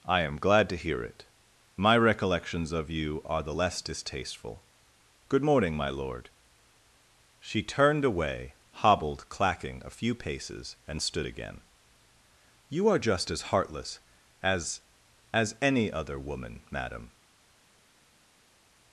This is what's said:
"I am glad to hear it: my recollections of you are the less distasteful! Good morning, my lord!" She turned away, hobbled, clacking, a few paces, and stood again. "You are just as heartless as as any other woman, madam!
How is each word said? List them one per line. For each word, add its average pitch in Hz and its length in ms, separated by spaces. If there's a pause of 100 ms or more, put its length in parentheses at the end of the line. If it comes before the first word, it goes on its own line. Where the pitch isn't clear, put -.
"I 90 160
am 73 180
glad 101 300
to 95 60
hear 78 280
it: - 240 (500)
my 107 180
recollections 92 760
of 80 180
you 78 340
are 78 200
the 76 100
less 85 320
distasteful! - 800 (640)
Good 135 140
morning, 127 320
my 73 140
lord!" 67 420 (1080)
She - 240
turned 147 400
away, 73 500 (200)
hobbled, 78 540
clacking, 76 560
a 64 60
few 117 240
paces, 64 600 (100)
and 78 160
stood 78 240
again. 57 380 (1040)
"You 190 220
are 175 80
just 101 320
as 87 260
heartless 78 440 (420)
as 90 400 (500)
as 110 300
any 131 280
other 71 300
woman, 65 500
madam! 60 420 (1800)